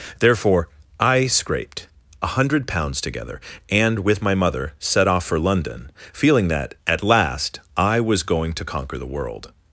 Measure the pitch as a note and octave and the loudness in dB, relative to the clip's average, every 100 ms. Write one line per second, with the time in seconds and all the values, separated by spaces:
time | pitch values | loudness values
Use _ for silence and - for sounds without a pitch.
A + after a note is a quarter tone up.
0 | - - A#2 A#2 G#2 F2+ E2+ - - - | -18 2 2 4 4 2 0 -12 -20 0
1 | A#2+ C3 C3 - - C2+ - - - - | 2 2 2 -2 -2 -6 -6 -16 -18 -20
2 | _ - - B2+ C#3 D3+ B2+ F2 D2 C2+ | _ -8 -4 0 0 0 -2 -4 -4 -4
3 | - B1 A#1 - - - _ G2+ A2 A2 | -8 -8 -10 -14 -16 -20 _ 2 2 2
4 | F#2+ G#2 G#2 F#2+ F2 C2+ C2+ - - G#2 | 0 2 2 2 2 0 -8 -8 0 2
5 | F#2+ F2+ - D#2+ E2+ G2 C2+ A#1+ A#1+ - | 4 2 0 0 2 0 -2 -10 -16 -20
6 | - - D3 C3+ F2+ D2+ C2 - - E2 | -20 0 4 4 4 -2 -4 -6 -4 -2
7 | G2+ A2+ D#2+ C2+ - - _ - G2 A2+ | 2 2 2 -4 -8 -10 _ 0 0 2
8 | A2+ G2+ - E2 D#2+ E2 E2 D2+ C2+ C2+ | 2 0 0 -2 -2 -6 -6 -8 -8 -10
9 | B1+ C#2+ B1 G#1+ - _ _ | -8 -6 -6 -8 -16 _ _